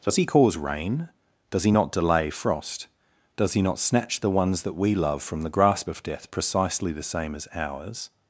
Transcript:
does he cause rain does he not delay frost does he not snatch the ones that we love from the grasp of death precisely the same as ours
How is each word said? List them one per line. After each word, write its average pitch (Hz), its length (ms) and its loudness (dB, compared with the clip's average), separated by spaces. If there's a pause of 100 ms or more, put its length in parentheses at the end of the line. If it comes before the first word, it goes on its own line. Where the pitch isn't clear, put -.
does - 120 0
he 185 100 4
cause 117 320 6
rain 80 520 -4 (400)
does 90 140 -2
he 107 80 6
not 104 220 4
delay 82 380 2
frost - 580 -4 (480)
does 101 180 0
he 101 80 2
not 95 180 0
snatch - 400 0
the 104 100 0
ones 95 340 2
that 90 100 -6
we 98 220 0
love 76 260 0
from 78 200 -6
the 80 80 -6
grasp 98 400 2
of - 160 -10
death - 280 -8
precisely 95 600 -2
the 78 120 -8
same 78 320 -6
as 76 180 -12
ours 78 560 -8 (200)